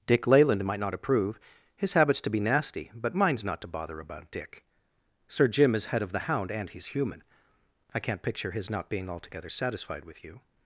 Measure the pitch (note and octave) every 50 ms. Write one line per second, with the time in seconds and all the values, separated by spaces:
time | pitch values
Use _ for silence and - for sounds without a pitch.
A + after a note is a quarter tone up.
0 | _ - A#2+ A#2 - B2 C3 C#3+ D3+ C#3+ A2 G2 G2 G2 G#2 G2+ G#2 G2 F#2 -
1 | - - C3+ A2+ F#2+ G2+ A2 - _ - - _ _ _ _ _ G3 F#3 - E3+
2 | D3+ C#3+ C3+ - - - G#2 G#2+ G#2 G#2+ B2+ D3 D3 - - - D2+ - - A2+
3 | A#2 A#2 - F#3 G3+ F3 C#3+ A2 G2+ G2 F2 - - F2 E2 D#2+ D#2+ D#2 D#2+ D#2
4 | D#2 D2+ D2+ D#2 F2 _ - E2+ D2 - - - _ _ _ _ _ _ _ _
5 | _ _ _ _ _ _ - - D3 A#2+ G#2 C3+ D3 B2+ A2 G#2+ - - - A2+
6 | G#2 F2+ F#2+ G2 - - D#3 A#2+ F#2+ F2+ G#2 A2 G2 F2 - F#2 - - - C#3
7 | C#3 G#2+ D#2 D#2+ _ _ _ _ _ _ _ _ _ _ _ _ _ _ - A2+
8 | - - G#2+ F#2 - - - - - F#2+ F2 A2 F#2+ F#2 G#2+ G2 - _ A2 F#2+
9 | F#2+ F#2 F2 F2 - - - E2+ D#2+ E2 - - C3+ B2 A2+ - - - - D2+
10 | D#2+ E2 D#2+ - - D#2+ G2 B2 _ _ _ _ _